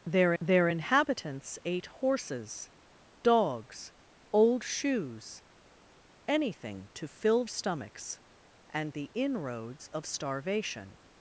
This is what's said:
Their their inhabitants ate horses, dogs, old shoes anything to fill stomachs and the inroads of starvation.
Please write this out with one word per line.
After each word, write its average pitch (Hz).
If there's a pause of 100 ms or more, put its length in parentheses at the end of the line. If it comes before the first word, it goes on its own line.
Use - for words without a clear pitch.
Their 180
their 175
inhabitants 170
ate 175
horses, - (540)
dogs, 185 (400)
old 226
shoes 160 (840)
anything 143
to 160
fill 233
stomachs - (500)
and 151
the 143
inroads 143
of 156
starvation. 139 (240)